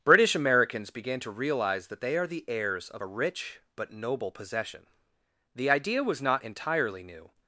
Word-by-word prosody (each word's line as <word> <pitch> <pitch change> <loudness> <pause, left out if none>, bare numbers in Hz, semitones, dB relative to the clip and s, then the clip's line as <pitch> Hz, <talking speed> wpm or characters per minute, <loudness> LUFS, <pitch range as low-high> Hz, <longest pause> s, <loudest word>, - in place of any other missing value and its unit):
British 230 -2 +9
Americans 125 -6 +3
began 130 +2 -5
to 115 - -8
realize 100 -6 -1
that - - -13
they 125 - -1
are 180 - +1
the 170 -2 -8
heirs 110 -2 -3
of - - -11
a - - -5
rich - - -4
but - - -7
noble 115 0 -5
possession. 105 +1 -7 0.7
The 130 +3 -1
idea 210 - +3
was 140 - -2
not 130 -2 +2
entirely 110 - -2
new. 85 -3 -18
125 Hz, 175 wpm, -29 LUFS, 105-145 Hz, 0.7 s, British